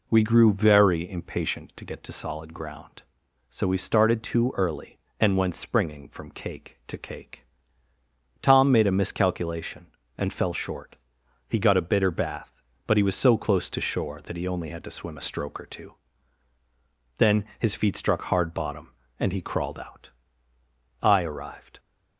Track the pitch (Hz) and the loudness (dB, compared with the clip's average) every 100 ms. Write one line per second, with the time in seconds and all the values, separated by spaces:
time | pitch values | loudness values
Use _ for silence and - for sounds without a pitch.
0 | _ 113 110 117 113 95 107 104 101 85 | _ 2 4 6 6 6 6 6 6 2
1 | 85 90 - 92 80 - 78 - - 78 | -4 -8 -6 -4 -4 -6 -12 -16 -12 -10
2 | - - - 78 80 82 78 76 - - | -10 -8 -6 -8 -10 -10 -10 -10 -18 -20
3 | _ _ _ _ _ - 92 92 - 110 | _ _ _ _ _ -4 0 0 2 4
4 | 110 117 - 120 120 - 90 71 - _ | 4 2 0 0 0 0 -2 -2 -10 _
5 | _ _ 104 95 92 - - 117 85 73 | _ _ 2 2 0 -2 -2 -2 -2 -8
6 | 69 - 78 - - 76 - _ - - | -16 -14 -14 -10 -10 -10 -16 _ -12 -12
7 | - 73 - - _ _ _ _ _ _ | -10 -12 -12 -20 _ _ _ _ _ _
8 | _ _ _ _ - 135 139 120 104 95 | _ _ _ _ 4 6 6 4 4 2
9 | 95 - 98 - 85 85 - - 87 _ | 0 2 0 0 -6 -6 -8 -14 -20 _
10 | _ - 98 - 92 82 - 76 71 - | _ -6 -6 -2 -4 -4 -8 -10 -12 -20
11 | _ _ _ _ _ 110 104 95 85 101 | _ _ _ _ _ 0 4 4 2 2
12 | 92 85 80 76 - _ _ _ - 107 | 2 0 -4 -6 -12 _ _ _ 0 2
13 | 98 - 131 113 - 95 - - - 92 | 2 2 2 2 2 0 0 -6 -4 -4
14 | 76 76 - 85 90 90 80 80 - - | -6 -10 -10 -6 -4 -4 -6 -10 -10 -8
15 | 85 76 - - 73 71 71 - 82 _ | -8 -6 -6 -4 -6 -8 -12 -14 -16 _
16 | _ _ _ _ _ _ _ _ _ _ | _ _ _ _ _ _ _ _ _ _
17 | _ - 110 104 104 - 110 - 107 - | _ 2 4 4 -2 -4 -4 0 -2 0
18 | - 87 - 92 85 82 76 76 73 _ | -2 -2 0 0 0 -4 -6 -8 -16 _
19 | _ _ 101 92 - 85 71 73 73 - | _ _ -4 -4 -4 -4 -4 -8 -14 -16
20 | - _ _ _ _ _ _ _ _ _ | -20 _ _ _ _ _ _ _ _ _
21 | 113 98 85 73 71 - - - _ _ | 2 2 2 -8 -12 -14 -20 -20 _ _
22 | _ | _